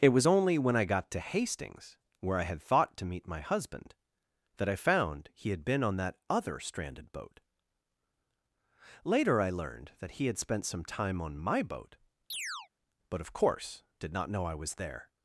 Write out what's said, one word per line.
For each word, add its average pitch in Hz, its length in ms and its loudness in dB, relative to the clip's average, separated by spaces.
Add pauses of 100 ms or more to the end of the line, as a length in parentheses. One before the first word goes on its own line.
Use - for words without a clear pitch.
It 139 80 10
was 127 180 6
only 185 320 6
when 123 200 2
I 104 80 4
got 92 240 0
to 90 100 -4
Hastings, - 760 -6 (240)
where 92 160 0
I 87 60 0
had 82 180 -4
thought - 340 4
to 98 100 -6
meet 90 220 -6
my 80 140 -6
husband - 520 -6 (640)
that 98 120 0
I 98 80 2
found 92 580 2
he - 160 -4
had 87 120 -2
been 131 220 0
on 98 140 2
that 92 180 -2 (140)
other 185 280 -2
stranded 69 540 -8
boat. - 300 -12 (1600)
Later, 185 380 4
I 92 80 2
learned 69 500 -6
that 92 120 -8
he 139 140 -2
had 117 120 0
spent 107 260 -2
some 85 220 -6
time 95 340 -2
on 76 180 -6
my 220 240 0
boat, - 340 -10 (1120)
but 87 120 -6
of - 120 -12
course, - 520 0 (160)
did 82 120 -6
not 90 160 -2
know 98 160 -2
I 82 100 -2
was 78 200 -8
there. 73 360 -10 (140)